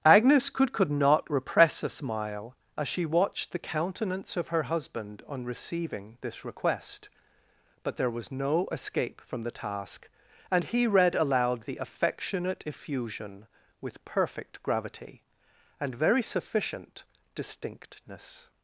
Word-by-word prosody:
Agnes 260 - +9
could 265 -1 +2
could 195 -7 +2
not 145 +2 +4
repress 150 +4 +5
a - - 0
smile 110 -1 -5 0.2
as 150 - -1
she 175 - 0
watched 170 +5 +1
the 175 - -2
countenance 185 +4 -3
of 170 - -1
her 165 -2 +1
husband 115 -10 -4
on 130 -4 -6
receiving 120 -4 -5
this - - -7
request, - - -3 0.7
but - - -3
there 125 - +2
was 120 +2 -7
no 140 +7 +1
escape - - -2
from 125 - -7
the 120 +1 -4
task, 100 -2 -6 0.4
and 180 -2 +3
he 240 0 +2
read 185 -4 +6
aloud 125 -5 +2
the - - -6
affectionate 185 0 -2
effusion 115 - -6 0.4
with - - -9
perfect - - -2
gravity, - - -4 0.6
and 140 -3 -3
very 190 - +4
sufficient 215 -1 -3 0.3
distinctness. - - -9
150 Hz, 130 wpm, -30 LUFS, 120-180 Hz, 0.7 s, Agnes